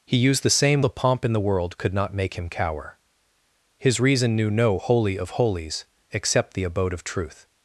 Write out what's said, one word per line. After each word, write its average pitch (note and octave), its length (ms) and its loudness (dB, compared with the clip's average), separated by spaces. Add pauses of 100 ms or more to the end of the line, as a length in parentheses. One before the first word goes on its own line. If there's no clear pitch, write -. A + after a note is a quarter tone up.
He - 120 0
used C3 260 2
the A#2 60 2
same C#3+ 340 2
the C3+ 100 2
pomp B2+ 360 0
in A2+ 80 0
the A2 60 0
world F#2+ 380 -2
could F2+ 160 -4
not G2 200 -2
make G2 220 -4
him F2 140 -8
cower. D#2+ 480 -6 (840)
His A#2 200 2
reason B2 360 2
knew A2 160 0
no G#2+ 260 2
"Holy G#2+ 400 2
of F#2 140 -6
Holies," F2 540 -2 (260)
except - 420 -2
the F#2+ 100 -4
abode F2+ 300 -2
of E2 100 -10
Truth. - 440 -8 (180)